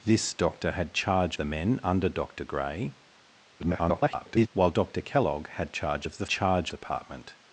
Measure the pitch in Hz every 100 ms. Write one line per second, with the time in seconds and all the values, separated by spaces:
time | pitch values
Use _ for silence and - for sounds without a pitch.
0 | 107 107 - - 87 - 87 82 82 -
1 | - 92 90 - 73 78 90 131 92 92
2 | 90 76 71 - - 73 69 78 139 -
3 | - - _ - - - 82 90 85 -
4 | - - - 117 113 98 90 95 92 -
5 | - 143 92 73 78 - 82 - 78 73
6 | - - 98 - 98 92 80 76 - 65
7 | - 67 - - -